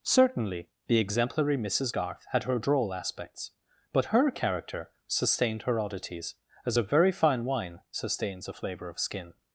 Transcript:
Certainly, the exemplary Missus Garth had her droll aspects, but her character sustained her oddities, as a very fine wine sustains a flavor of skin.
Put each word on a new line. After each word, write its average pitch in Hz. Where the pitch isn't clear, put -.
Certainly, 117
the 117
exemplary 117
Missus 120
Garth 90
had 120
her 123
droll 117
aspects, -
but 131
her 269
character 90
sustained 113
her 117
oddities, 92
as 120
a 117
very 165
fine 139
wine 98
sustains 98
a 95
flavor 92
of -
skin. 87